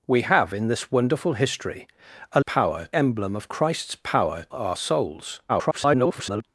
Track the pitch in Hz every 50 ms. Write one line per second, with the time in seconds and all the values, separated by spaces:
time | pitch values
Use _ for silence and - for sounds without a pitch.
0 | _ - 131 120 110 - 190 175 101 90 98 104 110 113 120 - - _ 135 127
1 | 120 123 151 143 - 180 143 104 139 127 - - - 92 - - - _ _ _
2 | - - - - - _ - 143 135 - - 135 117 85 76 80 - - - 160
3 | 143 131 117 110 101 98 101 104 - _ - - 156 160 165 - - - - _
4 | _ - - 131 92 78 78 85 82 _ - 131 110 92 90 - - - 160 151
5 | 113 80 78 - - - - - _ - 117 90 - 165 - - - 143 147 127
6 | 123 170 - - - - 98 107 - _